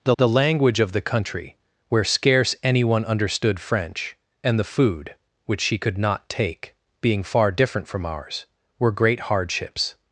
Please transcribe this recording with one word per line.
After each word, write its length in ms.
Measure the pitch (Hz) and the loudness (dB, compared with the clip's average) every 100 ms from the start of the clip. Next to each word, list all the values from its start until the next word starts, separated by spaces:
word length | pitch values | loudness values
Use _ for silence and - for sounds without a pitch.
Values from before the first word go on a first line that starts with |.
The 120 | - 123 | 2 4
the 120 | 123 | 4
language 520 | 120 143 160 135 117 | 4 2 4 2 2
of 120 | 104 | 0
the 100 | 98 | 0
country, 560 | - 117 98 90 80 _ _ _ _ | -2 -2 -2 -8 -12 _ _ _ _
where 140 | 113 | 0
scarce 520 | 98 - 139 131 120 - | 0 2 4 4 2 -2
anyone 420 | 131 127 120 110 | 0 2 2 0
understood 540 | 110 110 104 - 117 98 | 0 -2 -2 0 -2 -2
French, 560 | - 107 85 - - - _ _ | -2 -4 -2 -10 -12 -14 _ _
and 160 | 127 113 | 0 0
the 40 | |
food, 520 | 104 - 127 82 73 - _ _ - | 0 2 2 2 -10 -18 _ _ -6
which 120 | 104 | -4
she 200 | - 107 | -2 -2
could 180 | 113 95 | -2 -2
not 320 | 104 98 _ | -2 -2 _
take, 460 | - 98 - - _ _ _ | -4 -4 -4 -18 _ _ _
being 220 | 120 101 | 0 0
far 280 | 92 120 104 | 0 2 2
different 360 | 90 131 104 - | 2 0 -2 -6
from 180 | 101 | -6
ours, 400 | 85 78 - - - _ _ _ | -6 -8 -10 -14 -14 _ _ _
were 140 | 120 | -2
great 300 | 101 113 120 | 2 2 2
hardships. 760 | - 101 90 - - - - - _ | -2 -2 -2 -6 -8 -8 -8 -8 _